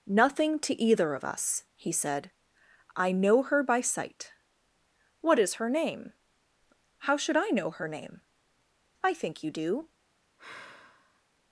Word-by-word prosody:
"Nothing 270 +9 +3
to 270 - 0
either 215 -9 +4
of 130 - -7
us," - - -1
he - - -7
said. 145 +2 -1 0.6
"I 185 0 +1
know 200 +7 +5
her 285 +1 +2
by 245 -2 +2
sight." 240 -1 -3 0.9
"What 325 -2 +5
is 180 - +1
her 225 0 -3
name?" 310 +4 -3 0.9
"How 280 +1 +1
should 310 +2 -1
I 335 +7 +3
know - - 0
her - - -7
name?" - - -12 0.8
"I 380 0 +3
think 170 - -7
you 155 - -5
do." 170 - -4
240 Hz, 135 wpm, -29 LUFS, 185-300 Hz, 0.9 s, know